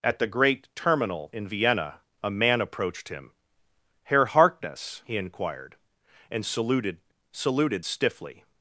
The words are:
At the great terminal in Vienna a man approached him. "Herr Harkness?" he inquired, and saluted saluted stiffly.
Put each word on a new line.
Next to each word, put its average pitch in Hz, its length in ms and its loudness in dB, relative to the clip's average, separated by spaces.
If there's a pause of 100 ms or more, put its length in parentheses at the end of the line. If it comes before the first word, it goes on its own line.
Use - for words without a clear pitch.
At 120 140 0
the 120 80 0
great 127 500 0
terminal 101 560 -2
in 104 160 -8
Vienna 101 540 0 (240)
a 104 80 -2
man 117 300 2
approached 95 480 -4
him. 69 240 -14 (680)
"Herr 139 240 4
Harkness?" - 800 2
he 113 120 -4
inquired, 82 580 -6 (560)
and 107 140 -4
saluted 113 560 -2 (320)
saluted 131 520 0
stiffly. - 600 -4 (160)